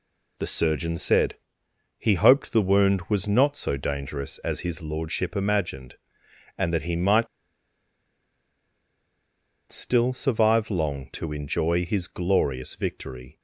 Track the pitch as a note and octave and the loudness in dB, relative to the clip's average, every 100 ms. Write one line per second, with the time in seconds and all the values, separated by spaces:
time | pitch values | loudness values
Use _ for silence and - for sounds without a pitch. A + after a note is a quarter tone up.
0 | _ _ _ _ F2 - D#2+ D2+ E2+ D#2+ | _ _ _ _ 2 4 4 0 -2 -2
1 | - G#2 C#2+ - _ _ _ _ _ _ | 2 2 2 -4 _ _ _ _ _ _
2 | A2+ F2+ G#2+ C#3 - A2+ F#2 G2 G2 F#2+ | -2 4 4 4 2 0 4 4 4 2
3 | - G#2 G#2 G#2+ C#3+ - - C#2 D2 C#2+ | 0 -2 0 2 2 0 -2 -2 -2 -4
4 | C#2 D2 C#2 - E2 D#2+ F2 D#2+ D#2 D#2 | -6 -6 -6 -6 -4 -4 -4 -4 -4 -4
5 | D#2+ - F2+ G2 G2 G#2 F#2 C2+ C2 - | -4 -6 -4 -2 0 0 -2 -10 -14 -18
6 | _ _ _ _ - - F2 E2 E2 E2+ | _ _ _ _ -20 -4 0 0 0 0
7 | F#2+ G#2+ A#2 _ _ _ _ _ _ _ | 2 2 0 _ _ _ _ _ _ _
8 | _ _ _ _ _ _ _ _ _ _ | _ _ _ _ _ _ _ _ _ _
9 | _ _ _ _ _ _ _ - - B2 | _ _ _ _ _ _ _ -6 0 2
10 | B2 B2+ - A2+ A2 A2+ G#2 F#2+ D2+ C#2 | 2 0 0 2 4 2 0 0 0 -2
11 | C2 - D#2+ D2 D2 - D#2+ F2 F2 G2+ | -8 -6 -4 -4 -4 -2 2 0 0 -2
12 | F2 - F2+ F#2+ D2+ B1+ B1+ - F#2+ _ | -4 -6 2 2 2 -4 -8 -4 -4 _
13 | C#2 B1+ B1 - | -10 -10 -14 -16